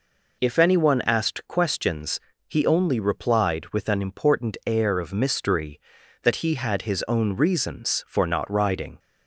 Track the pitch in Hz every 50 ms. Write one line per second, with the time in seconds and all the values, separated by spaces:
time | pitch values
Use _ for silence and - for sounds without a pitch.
0 | _ _ _ _ _ _ _ _ 123 123 - - 165 180 185 175 156 151 139 127
1 | - - 117 113 110 - - - - - - 180 175 156 - - - 98 80 76
2 | 76 - - - _ _ _ _ _ _ - 156 - - 160 175 185 170 135 113
3 | 98 101 101 _ - 123 117 113 101 87 82 80 - - - 104 - - 104 98
4 | 98 95 - - - 147 143 - 120 113 101 - _ 113 113 113 110 107 95 90
5 | 85 78 95 101 127 139 - - - 104 92 82 78 76 76 - _ _ - -
6 | - _ _ _ _ 120 113 - - 160 156 127 123 120 104 95 - 113 98 90
7 | - - 120 117 110 104 98 98 143 190 190 - - 87 69 - - - - -
8 | - _ - 104 92 85 85 78 - - 104 104 104 101 95 87 73 71 71 -
9 | _ _ _ _ _